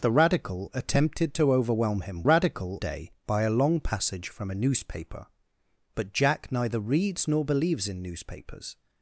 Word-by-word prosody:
The 120 Hz, -, +3 dB
radical 130 Hz, -, +2 dB
attempted 145 Hz, +4 st, 0 dB
to 150 Hz, -5 st, +4 dB
overwhelm 115 Hz, -5 st, +1 dB
him 90 Hz, -3 st, -9 dB
radical 130 Hz, -, +2 dB
day -, -, -7 dB
by 105 Hz, +1 st, 0 dB
a 110 Hz, -, +2 dB
long 140 Hz, +9 st, +3 dB
passage 95 Hz, -7 st, -3 dB
from 100 Hz, -2 st, -9 dB
a -, -, -5 dB
newspaper; 125 Hz, +5 st, -3 dB, 0.7 s
but 95 Hz, -, -5 dB
Jack 140 Hz, +4 st, +1 dB
neither 120 Hz, -2 st, -1 dB
reads 160 Hz, -, 0 dB
nor 150 Hz, -1 st, +1 dB
believes 145 Hz, -, 0 dB
in 90 Hz, -2 st, -8 dB
newspapers. 90 Hz, 0 st, -11 dB
120 Hz, 155 wpm, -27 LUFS, 100-150 Hz, 0.7 s, to